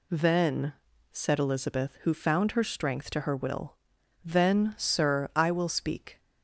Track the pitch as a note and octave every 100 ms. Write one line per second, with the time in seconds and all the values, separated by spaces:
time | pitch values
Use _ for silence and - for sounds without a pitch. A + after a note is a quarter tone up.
0 | _ E3 E3 F3 E3 C3 C#3+ - _ _
1 | _ - - D3 C#3 C3+ - C3 C3+ -
2 | E3+ D#3 E3 D#3 G#3 A#3+ A3 - D3 C3
3 | - D3+ D3 C#3 C3 C3+ C#3 _ _ _
4 | _ _ E3+ F3 F3+ G3+ G#3+ - - -
5 | D3 C#3+ C#3 D3+ E3 F3 E3+ - - -
6 | - - _ _